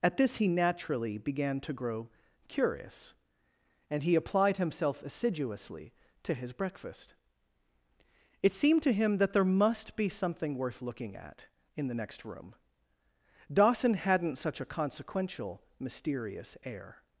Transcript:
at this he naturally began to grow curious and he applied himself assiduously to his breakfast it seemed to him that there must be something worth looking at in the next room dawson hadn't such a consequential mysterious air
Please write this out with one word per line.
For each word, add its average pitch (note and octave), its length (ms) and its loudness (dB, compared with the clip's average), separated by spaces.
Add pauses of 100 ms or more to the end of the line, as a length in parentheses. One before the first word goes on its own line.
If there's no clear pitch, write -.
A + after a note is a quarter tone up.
at F3+ 140 2
this C4+ 200 4
he G#3+ 100 4
naturally E3+ 680 2
began C#3 440 -2
to C#3 120 -6
grow A#2 360 -4 (380)
curious - 640 -2 (760)
and D3 140 0
he E3+ 120 4
applied F#3+ 420 2
himself D#3 460 -2
assiduously B2+ 880 -4 (300)
to - 100 -2
his B2 200 -6
breakfast - 600 -8 (1300)
it G3 120 4
seemed D#4 300 4
to C4 100 4
him G#3 240 2
that G3 160 2
there G3 120 6
must G3+ 500 2
be G#3+ 140 0
something E3 480 -4
worth B2 240 -4
looking A#2 340 -8
at E2 320 -16 (300)
in C#3+ 100 -2
the B2 60 -2
next A2+ 320 -6
room G2 300 -12 (960)
dawson A3+ 400 6
hadn't E3+ 440 2
such - 220 -4
a - 60 -4
consequential D3 960 -4 (180)
mysterious A#2+ 840 -6
air G2 400 -12 (160)